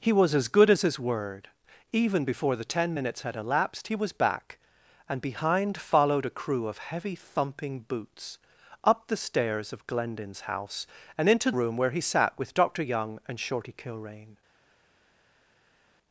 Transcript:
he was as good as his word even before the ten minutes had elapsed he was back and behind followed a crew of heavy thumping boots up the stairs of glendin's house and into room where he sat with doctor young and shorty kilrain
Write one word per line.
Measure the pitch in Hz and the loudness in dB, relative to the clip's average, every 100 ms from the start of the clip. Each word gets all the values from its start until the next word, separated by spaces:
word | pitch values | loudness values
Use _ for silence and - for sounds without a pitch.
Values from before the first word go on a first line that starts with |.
he | 226 | 4
was | 202 175 | 6 6
as | 143 120 | 4 4
good | 208 214 | 6 8
as | 196 | 8
his | 175 139 | 4 0
word | 123 113 101 98 - _ _ - _ | -2 -2 -4 -8 -16 _ _ -20 _
even | 226 233 190 | 0 2 2
before | 135 120 143 | 0 0 0
the | 120 | 0
ten | 113 170 170 | -2 -2 0
minutes | 156 127 - | -2 -4 -4
had | 127 | -8
elapsed | 110 110 143 185 - - | -6 -2 0 0 -6 -6
he | 214 | -4
was | 202 | -4
back | - 113 - _ - _ _ _ _ - | 2 2 2 _ -20 _ _ _ _ -8
and | 135 | -6
behind | 135 117 160 185 202 190 | -6 -2 0 0 0 -6
followed | - 156 143 143 | 2 4 6 2
a | 131 | -2
crew | - - 131 110 | -6 -4 -2 -2
of | 104 | -8
heavy | - 170 196 175 | -8 -8 -6 -10
thumping | - - 139 139 143 131 | -4 -2 -2 -4 -8 -8
boots | 110 123 104 - - - _ _ - - | -6 -6 -6 -14 -14 -14 _ _ -20 0
up | 214 226 - | 2 2 0
the | 214 | -6
stairs | - 143 117 107 107 | -2 -2 0 -2 -6
of | 117 - | -12 -4
glendin's | 120 117 110 101 98 | -4 -2 -6 -10 -10
house | - 98 101 - - - - - | -8 -8 -8 -10 -12 -18 -14 0
and | 165 | 2
into | 226 262 | 4 2
room | 127 117 117 | 0 0 0
where | 127 | 0
he | 131 | 0
sat | - 160 110 - | 0 2 2 0
with | 131 | -4
doctor | - 175 - | 2 2 0
young | 135 117 110 110 - | -4 -2 -4 -8 -12
and | 120 | -10
shorty | - 127 117 | -4 -6 -6
kilrain | - 127 113 107 107 107 104 _ _ _ _ _ _ _ _ _ _ _ _ _ _ _ _ _ | -14 -12 -10 -12 -16 -20 -20 _ _ _ _ _ _ _ _ _ _ _ _ _ _ _ _ _